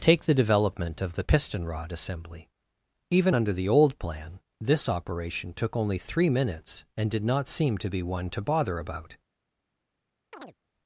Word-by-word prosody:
Take 165 0 +6
the 155 - +5
development 105 - +1
of 95 -2 -4
the - - -4
piston 105 - +1
rod 85 +1 -8
assembly. 85 -1 -4 0.6
Even 185 0 +4
under 110 -4 +2
the 95 +1 -3
old 145 +4 +6
plan, 85 +2 -10 0.2
this 145 +7 +3
operation 85 0 -4
took 110 +6 -4
only 105 -5 -1
three 170 - +1
minutes 125 -11 -2
and 110 0 -1
did 110 -1 -2
not 130 +4 0
seem 130 - +3
to 105 - -4
be 90 -1 -4
one 90 0 -5
to - - -5
bother 145 - -1
about. 80 -1 -10
100 Hz, 160 wpm, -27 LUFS, 85-130 Hz, 0.6 s, Take